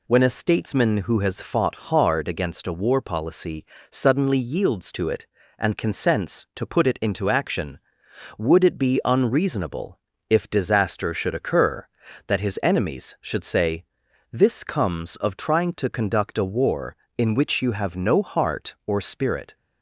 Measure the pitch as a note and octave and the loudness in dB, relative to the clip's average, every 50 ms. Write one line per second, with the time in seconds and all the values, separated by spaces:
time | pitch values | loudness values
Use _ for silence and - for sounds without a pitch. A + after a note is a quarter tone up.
0 | _ - A#2 B2+ B2+ B2+ - - - - E3+ F3 E3+ - - C3+ A#2+ A2 G#2+ G#2 | _ 4 4 6 6 6 4 2 4 2 2 2 2 0 2 2 2 2 2 0
1 | F#2 G#2+ A#2 G#2 G2 G2 F2+ - - - - - G2+ F2 - - - - D#3+ D#3 | 0 0 0 2 2 0 -2 -2 -6 -2 0 0 0 0 -2 -4 -8 0 2 2
2 | B2 F2 D#2+ D#2+ D2+ F#2 E2+ E2+ F2+ F2 E2+ - - F#2+ E2+ F2 G2 A#2 C3 C3+ | 4 4 2 0 -2 -4 -4 -2 -4 -4 -4 -6 -6 -6 -4 -2 0 0 0 0
3 | - - F2 D#2+ D#2 D#2+ - - - F2+ D#2+ D#2 _ _ - - - _ - - | 0 -2 -6 -4 -4 -4 -6 -6 -6 -6 -8 -8 _ _ -20 -20 -20 _ -6 2
4 | - C#3 C3 C3+ C#3 C3+ C#3 C3+ B2 A#2+ C3+ F#3 G3+ E3 A#2 F#2 - - - - | 2 2 4 4 2 2 0 0 0 -2 -2 0 0 0 0 0 -4 -6 -4 -4
5 | F2 D#2 D2 - - _ _ _ - _ _ _ A2 G#2+ G2+ - - A2 G2+ - | -4 -4 -4 -6 -10 _ _ _ -20 _ _ _ -2 -2 0 0 -2 -2 0 2
6 | - F3 D#3+ A2+ F#2 - - - - _ _ - A#2 - - E3+ D#3 C3 A#2+ - | 2 2 2 0 0 -2 -2 -4 -4 _ _ -10 -8 -2 0 2 2 2 0 0
7 | - G#2+ F#2+ - G2+ G2 A2+ C#3 C3+ - - - D#2 C#2+ C#2 - _ _ _ _ | -2 -4 -2 -2 0 0 0 0 -2 -4 -6 -6 -6 -6 -10 -16 _ _ _ _
8 | _ _ - - - - - - G#2+ A#2+ E3 F#3 F3+ F3+ - - C3+ B2+ B2+ - | _ _ -20 -20 -20 -20 -12 -4 2 4 4 6 6 2 2 2 0 0 0 2
9 | - A#2 B2+ C3 C3 A#2 A#2 D3+ F#3+ F#3+ - G#2 F2 - - B1+ G1+ - - _ | 2 2 2 4 2 2 2 0 0 0 0 -2 -4 -4 -6 -8 -10 -10 -14 _
10 | _ _ _ _ _ _ A2 G#2+ - - - G#2 F2+ F2+ G#2 G2+ G2 F2 - - | _ _ _ _ _ _ 2 2 2 2 0 0 2 4 2 2 2 0 -2 -4
11 | - E2+ E2+ - - F2+ D#2 D#2+ - - E3+ F3 B2+ D2+ C2+ - - _ _ _ | -4 -4 -4 -4 -4 -4 -4 -4 -6 0 2 2 2 2 0 -6 -14 _ _ _
12 | _ - - - _ - G#2 F2+ G2+ G2+ F#2 - - D#3 G3 E3 G2+ E2 C#2 B1 | _ -20 -20 -20 _ -2 -2 0 0 -2 -2 0 2 2 2 2 0 -2 -4 -4
13 | - - - _ - - - - - - - G2 F2 E2 E2 E2 - _ _ _ | -4 -6 -6 _ -10 -6 -4 -2 0 2 2 2 2 2 -2 -4 -10 _ _ _
14 | _ _ _ _ _ _ - A#2 F#3 A#3 - - - - - D#3 B2 F#2+ F2 E2 | _ _ _ _ _ _ 2 2 2 2 2 -2 -6 -4 0 0 0 0 0 -2
15 | E2 - - - - G#2 F#2 - - - D#3 E3+ F3+ F3 E3+ - - A#2+ - - | -4 -6 -4 -2 -2 -4 -4 -4 -2 0 0 0 0 -2 -4 -4 -6 -4 -2 -2
16 | A2+ G2 A2 G#2+ G2+ - _ - G2 F#2+ G2 A#2+ C3+ A2+ E2 C#2+ B1+ B1 - _ | -2 0 0 0 -2 -2 _ -4 -4 -2 0 0 0 0 0 -2 -6 -10 -12 _
17 | _ _ _ - A#2 A2 G#2+ A#2+ D3 - - - C3 B2 G#2 G2+ G#2 F#2 F2 F#2 | _ _ _ -2 0 0 2 0 0 0 -2 -2 -2 -2 -2 -2 -4 -4 -4 -2
18 | F2+ G2+ C3+ F#3+ G3 - - E3+ C#3 E2+ C#2+ - _ - - _ _ - G2+ G2+ | 0 2 2 2 0 -2 -2 -2 0 0 -2 -4 _ -12 -14 _ _ -4 -2 0
19 | - - - _ C3+ B2 E2+ C#2 G#1 - - _ _ _ _ _ | 0 -2 -2 _ -2 -2 -2 -4 -6 -14 -20 _ _ _ _ _